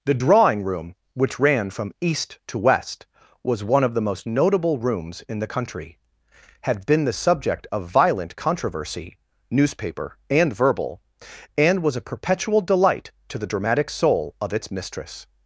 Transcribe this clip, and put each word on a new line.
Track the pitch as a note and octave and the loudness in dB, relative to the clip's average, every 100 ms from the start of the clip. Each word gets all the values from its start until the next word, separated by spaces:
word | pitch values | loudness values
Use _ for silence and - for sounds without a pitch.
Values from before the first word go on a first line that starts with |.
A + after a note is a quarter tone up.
The | - C3 | 0 2
drawing | B2+ G#3+ F#3+ G#2+ | 6 6 6 2
room, | F#2+ F2 E2+ - _ | -2 -4 -6 -16 _
which | - B2+ - | -2 -2 4
ran | C#3+ C3 G2 | 2 4 -2
from | - G2+ - | -4 -8 -4
east | E3+ D3+ - - - | -4 -2 -8 -14 -10
to | A2+ | 0
west, | A#2 G#2+ - - - _ _ _ | 2 2 -2 -16 -20 _ _ _
was | B2 A2+ | -4 -2
one | G2+ C3+ | 2 2
of | C3 | 2
the | A#2 | 0
most | G#2+ F#2+ | -2 -4
notable | A#2 A#2 F3 G3 E3 C3+ | -4 0 2 2 0 -2
rooms | B2 G2+ D#2+ F2 - | -2 -4 -6 -14 -10
in | G#2+ | -6
the | G#2 | -4
country, | B2+ A#2+ - D#2+ - _ _ _ _ _ _ | -4 -6 -10 -12 -18 _ _ _ _ _ _
had | - G#2+ | -4 -4
been | G2 D#3 | 2 2
the | C#3 | 2
subject | G#2+ - E3+ A2+ F2 - | 0 0 2 0 -4 -4
of | G#2+ F2 | -6 0
violent | A#2 F3 G#2+ E2+ | 2 4 2 -6
controversy, | - D#3 F3 A2 E2+ D2+ F2+ F#2+ _ _ _ _ | -4 -4 -2 -4 -6 -8 -10 -12 _ _ _ _
newspaper | B2 C#3+ - F#2+ D2+ D2 - _ | 2 2 0 -8 -6 -10 -10 _
and | C#3+ E3+ | 2 2
verbal, | G#2 C3+ A#2+ B1+ - _ _ - - - - | 2 2 2 -4 -8 _ _ -20 -20 -8 2
and | D#3 F#3+ | 2 4
was | D#3 B2 | 0 -2
a | - | -8
perpetual | - - F#3 - G#3+ | -8 -2 -2 2 0
delight | F3+ F#3 F#3 A2+ - _ _ | 2 4 4 2 -8 _ _
to | A#2 | -8
the | G#2 | -4
dramatic | G2+ G#2+ B2 D3 | -2 0 0 0
soul | - D#3+ F#2+ D2+ _ | 0 2 2 -2 _
of | G2+ | -4
its | G#2+ - | -4 -4
mistress. | F#2+ - - - - - _ | -8 -8 -10 -12 -16 -20 _